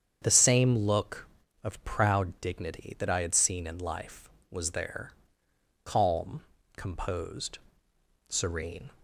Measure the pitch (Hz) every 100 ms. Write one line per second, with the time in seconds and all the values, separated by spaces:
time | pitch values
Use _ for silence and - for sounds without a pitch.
0 | _ _ - - - 123 127 117 101 104
1 | - - - _ _ _ 107 - - -
2 | 104 98 92 - 90 87 82 - - -
3 | 101 90 87 - - 90 82 85 87 85
4 | 90 - - _ _ 92 85 90 85 -
5 | - - _ _ _ _ _ _ - 110
6 | 95 82 95 143 - _ _ - 101 87
7 | - 87 85 127 - - _ _ _ _
8 | _ _ _ - 92 82 82 85 131 -